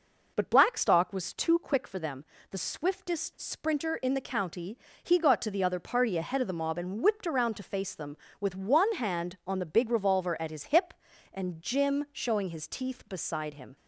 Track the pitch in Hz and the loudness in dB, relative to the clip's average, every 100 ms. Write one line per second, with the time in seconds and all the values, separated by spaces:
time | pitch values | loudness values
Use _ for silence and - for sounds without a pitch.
0 | _ _ _ - 190 240 415 - - 175 | _ _ _ -6 4 6 6 4 4 4
1 | 185 190 - - - 339 - 262 - 190 | 4 -4 -8 -4 2 2 2 -2 0 -4
2 | 156 135 - - - 190 - - 349 - | -4 -6 -12 -20 -10 -8 -8 -2 -2 -2
3 | - 339 - _ - - 311 302 320 320 | -6 -6 -6 _ -12 -6 -2 -2 -2 -2
4 | 254 269 262 247 180 185 175 233 - - | -2 -2 -2 -4 -2 -4 -8 -10 -18 -20
5 | - 349 294 226 214 190 185 175 - 240 | 2 4 6 4 2 0 0 0 -2 0
6 | 247 175 160 269 208 170 160 165 180 202 | 2 0 -2 -2 -2 -2 -2 -2 -4 0
7 | 339 - 349 269 233 214 - 196 196 - | 0 0 -2 0 0 -4 -6 -6 -6 -8
8 | 147 147 - - 196 185 190 294 427 392 | -10 -10 -18 -4 -4 -4 2 4 4 0
9 | 226 175 175 - - 190 170 214 226 233 | -2 -2 -4 -6 -4 -4 2 2 4 2
10 | 190 190 175 165 160 156 - 320 - - | 2 2 0 -2 -4 -6 2 2 2 -20
11 | _ - _ - 185 165 - 262 277 285 | _ -20 _ -6 -6 -6 -2 0 2 0
12 | 294 - - 214 190 165 - - 254 254 | -4 -6 -2 -2 -2 -6 -10 -6 -6 -6
13 | - 190 - 156 156 143 113 135 | -10 -8 -4 -4 -6 -8 -16 -16